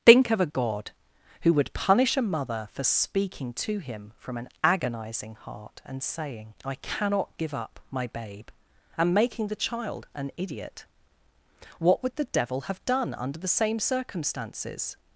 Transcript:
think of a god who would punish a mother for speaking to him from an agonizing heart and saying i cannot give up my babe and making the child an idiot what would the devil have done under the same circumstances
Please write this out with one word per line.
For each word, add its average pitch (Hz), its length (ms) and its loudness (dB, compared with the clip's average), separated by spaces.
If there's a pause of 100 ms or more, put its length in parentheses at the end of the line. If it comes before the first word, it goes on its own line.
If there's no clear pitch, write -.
think 247 260 10
of 202 100 2
a 170 60 4
god 117 460 -2 (500)
who 165 120 6
would 147 200 2
punish 226 420 4
a 240 60 0
mother 127 520 -2
for 139 100 -4
speaking 190 720 -2
to 214 260 -4
him 107 380 -10
from 123 200 -8
an 120 120 -8 (140)
agonizing 117 720 0
heart 110 500 -14
and 135 180 -8
saying 113 500 -8 (120)
i 135 100 -4
cannot - 640 -2
give 156 160 -4
up - 260 -8 (120)
my 127 160 -2
babe 107 420 -10 (480)
and 175 180 2
making 220 320 2
the 208 80 -4
child 196 580 -6
an 139 240 -4
idiot 175 480 -8 (960)
what 170 240 4
would 254 140 -2
the 294 80 0
devil 127 360 0
have - 240 -8
done 240 300 0
under 139 240 -4
the 180 80 -6
same 220 320 0
circumstances - 1160 -4 (180)